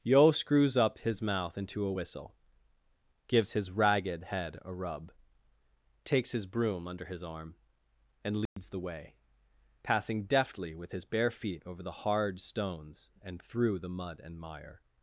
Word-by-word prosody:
Yo 140 +6 +10
screws 145 -3 +4
up 115 -4 +5
his 115 -3 -2
mouth 95 -4 -1
into 100 +1 -3
a 95 - -1
whistle, 90 -2 -6 0.9
gives 115 -4 +4
his 105 -3 -1
ragged 95 -3 +3
head 90 -5 -4
a 95 - -8
rub, 85 -3 -7 0.9
takes 130 -3 +2
his 110 -6 -2
broom 100 -4 -1
under 90 0 -8
his 90 -2 -8
arm, 80 -1 -10 0.7
and 105 +1 -1
leads 105 -2 -5
the 95 - -6
way, 85 -4 -9 0.7
passing 110 -2 +1
deftly 100 -7 +1
with 85 +2 -12
his 95 -2 -6
bare 115 +2 +2
feet 100 -9 -6
over 90 +1 -11
the 95 - -6
hard 105 0 0
stones 90 -7 -6
and 90 -1 -11
through 115 -4 +1
the 90 - -9
mud 90 -3 -8
and 85 +2 -13
mire. 80 -2 -13
95 Hz, 160 wpm, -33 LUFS, 85-110 Hz, 0.9 s, Yo